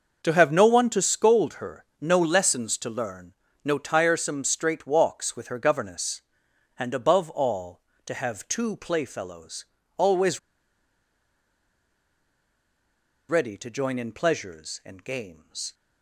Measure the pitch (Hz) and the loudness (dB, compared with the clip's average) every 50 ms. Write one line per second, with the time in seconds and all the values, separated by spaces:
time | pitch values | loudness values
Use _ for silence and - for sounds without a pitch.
0 | _ _ _ _ - 165 156 175 165 143 156 175 208 226 233 240 247 233 - 196 | _ _ _ _ -2 0 6 6 6 6 8 6 6 8 8 6 4 4 0 0
1 | 175 - - - - 220 233 220 165 - - - 107 92 - - _ _ _ _ | 0 0 0 2 4 4 6 6 2 0 -4 -10 -12 -12 -12 -14 _ _ _ _
2 | 143 160 180 185 175 156 165 190 185 - - 131 113 104 - - - 127 110 120 | 0 2 4 4 4 4 2 2 2 2 0 -2 -4 -6 -6 -6 -6 -8 -4 -4
3 | 117 101 92 92 90 87 _ _ _ _ _ _ _ 143 147 135 - - 160 160 | -6 -6 -8 -14 -18 -20 _ _ _ _ _ _ _ -2 -2 -2 -2 0 2 2
4 | 165 165 165 156 - - 151 139 127 - - - 160 160 160 - - 131 143 165 | 4 4 2 0 -2 -6 -6 -6 -4 -4 -4 0 -2 -2 -2 -2 -6 0 2 2
5 | 147 107 - - - - - 123 113 - 123 120 113 151 147 139 110 98 87 - | 2 2 0 -8 -10 -8 -8 -10 -10 -10 -10 0 2 2 2 2 -4 -8 -10 -8
6 | - - - - _ _ _ _ _ _ _ _ _ _ _ - 127 123 131 131 | -8 -8 -8 -10 _ _ _ _ _ _ _ _ _ _ _ -8 -6 -4 -4 0
7 | 110 156 170 196 170 156 - - 139 123 107 92 90 87 90 _ _ _ _ _ | 2 4 4 4 2 -2 -4 -2 0 0 0 -2 -6 -12 -16 _ _ _ _ _
8 | _ - 123 - 135 123 113 98 - _ - - 233 226 196 - - - 170 160 | _ -12 -8 -6 -6 -6 -6 -8 -8 _ -4 -4 -4 -4 -6 -8 -6 -4 -4 -4
9 | 135 - - 120 98 90 87 85 80 - - - - _ _ _ _ _ _ - | -4 -6 -8 -12 -12 -12 -14 -18 -18 -16 -16 -16 -16 _ _ _ _ _ _ 0
10 | 175 196 190 180 190 185 143 - _ _ _ _ _ _ _ _ _ _ _ _ | 2 2 2 2 2 0 0 -4 _ _ _ _ _ _ _ _ _ _ _ _
11 | _ _ _ _ _ _ _ _ _ _ _ _ _ _ _ _ _ _ _ _ | _ _ _ _ _ _ _ _ _ _ _ _ _ _ _ _ _ _ _ _
12 | _ _ _ _ _ _ _ _ _ _ _ _ _ _ _ _ _ _ _ _ | _ _ _ _ _ _ _ _ _ _ _ _ _ _ _ _ _ _ _ _
13 | _ _ _ _ _ - 156 170 135 117 101 - - 123 110 139 135 131 127 123 | _ _ _ _ _ -2 -2 0 0 -2 -10 -12 -14 -10 -6 -4 -4 -4 -4 -6
14 | 120 113 107 - - 170 160 - - 95 82 80 78 - - - _ - 95 92 | -8 -8 -8 -2 0 0 0 0 -6 -14 -18 -16 -14 -14 -16 -14 _ -20 -20 -16
15 | _ - 131 131 110 92 80 78 78 _ _ - - - _ _ _ _ _ _ | _ -10 -8 -8 -10 -12 -18 _ _ _ _ -12 -12 -12 _ _ _ _ _ _